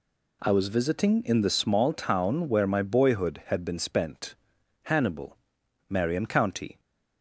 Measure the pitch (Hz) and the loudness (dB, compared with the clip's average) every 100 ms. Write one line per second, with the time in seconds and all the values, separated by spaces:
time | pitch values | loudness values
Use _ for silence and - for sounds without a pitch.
0 | _ _ _ _ 107 101 98 117 127 160 | _ _ _ _ 0 2 2 -2 -2 0
1 | 202 220 165 117 98 - 113 104 131 160 | 2 2 2 2 2 0 0 2 0 -2
2 | - 98 92 151 160 107 98 101 98 120 | -2 0 0 -2 0 0 2 0 2 4
3 | 135 110 87 71 - 92 87 85 - 104 | 4 2 -2 -4 -4 -4 -4 -6 -2 -2
4 | 82 - - - _ _ _ _ - 156 | -4 -8 -18 -18 _ _ _ _ -2 0
5 | 113 76 69 - _ _ _ _ _ 98 | 0 -4 -12 -16 _ _ _ _ _ -2
6 | 85 87 110 151 104 - - - _ _ | 0 -2 0 0 0 -4 -14 -16 _ _
7 | _ _ | _ _